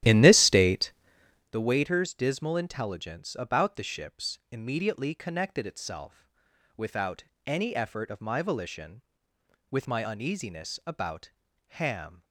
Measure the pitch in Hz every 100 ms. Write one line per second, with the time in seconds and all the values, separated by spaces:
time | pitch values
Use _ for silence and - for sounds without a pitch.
0 | 117 110 147 220 - 101 92 92 - _
1 | _ _ _ _ _ 113 113 131 147 175
2 | 185 - 127 135 156 170 175 - 110 87
3 | 85 82 - - 123 127 196 - 101 -
4 | 76 _ - - _ 117 113 147 202 110
5 | 139 165 - 170 190 - 101 - - 85
6 | 71 _ _ _ _ _ _ - 110 107
7 | 95 85 _ _ - 160 233 120 113 107
8 | 110 104 110 123 185 131 87 - 82 104
9 | _ _ _ _ _ _ _ 135 135 117
10 | 110 107 135 196 107 80 82 - - 165
11 | 87 80 - _ _ _ _ - 156 101
12 | 78 85 _